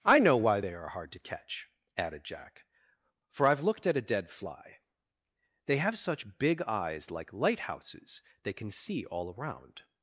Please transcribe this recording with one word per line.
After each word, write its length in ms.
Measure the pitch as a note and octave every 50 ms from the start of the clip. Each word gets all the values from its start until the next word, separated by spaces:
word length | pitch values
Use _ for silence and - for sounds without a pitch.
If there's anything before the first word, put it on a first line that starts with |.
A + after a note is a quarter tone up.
| _
"I 140 | F#3+ B3+
know 180 | D4+ A#3+ E3+ C3
why 260 | A#2 G#2+ A2+ G#2 G#2
they 160 | G2 F#2 E2+
are 120 | E2+ E2
hard 240 | D2+ - F2+ E2 D#2
to 80 | - -
catch," 540 | _ - - - _ - - - - _ _ _ _ _ _
added 260 | - F2 E2 D#2 D2
Jack, 400 | _ - E2+ - - - _ - _ _ _ _ _ _ _ _ _ _ _ _ _
"for 220 | _ _ - C#3+ C3+
I've 160 | D3 C#3 D3+
looked 200 | G#3 G#3+ - -
at 120 | F#3 D#3
a 120 | C3+ A2+ -
dead 220 | A#2 G2+ F2+ -
fly. 460 | - - G2+ E2+ C#2 - - - - _ _ _ _ _ _ _ _ _ _ _ _ _ _ _ _ _ _
They 140 | - C#3 C#3
have 200 | E3 G#3 A3+ G#3+
such 400 | - F#3+ D#3 - - G#2 - _
big 240 | C3+ D3+ E3+ D#3+
eyes, 480 | - - A2 G2+ F2 D#2+ D#2+ D#2 - -
like 220 | E2+ E2 E2 -
lighthouses, 880 | - G2 C3+ G3+ A#3+ - - - D#2+ - - - - - _ - - - _ _ _ _ _
they 80 | G#2
can 180 | F#2+ - A2 G#2
see 340 | G2 - - - G3+ C3+ F2+
all 300 | - F2+ F2 F2 F2+ F2+
around." 480 | A2+ D3 D#3 F2+ C2 B1+ B1+ _ - _ _ _ _